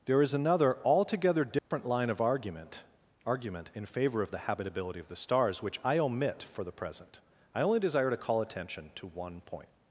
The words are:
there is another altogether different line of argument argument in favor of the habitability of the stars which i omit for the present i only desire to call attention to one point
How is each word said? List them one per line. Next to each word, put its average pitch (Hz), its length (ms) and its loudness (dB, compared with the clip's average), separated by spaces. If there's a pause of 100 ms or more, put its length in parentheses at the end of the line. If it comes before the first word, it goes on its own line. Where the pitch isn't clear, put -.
there 135 160 6
is 139 100 2
another 143 500 4
altogether 170 600 4
different 143 400 -2
line 123 240 2
of 104 100 -2
argument 110 640 -2 (400)
argument 113 520 -4
in 107 100 -6
favor 123 380 0
of 92 80 -4
the 92 80 -6
habitability 92 600 -4
of 82 80 -14
the - 80 -12
stars 120 460 0
which 104 220 -6
i 143 160 2
omit 131 420 -2
for - 220 -10
the 87 80 -6
present - 480 -12 (340)
i 110 80 -2
only 214 180 2
desire 147 300 2
to 120 80 2
call 113 240 0
attention 85 540 -8
to - 100 -12
one 87 360 -10
point - 280 -14 (220)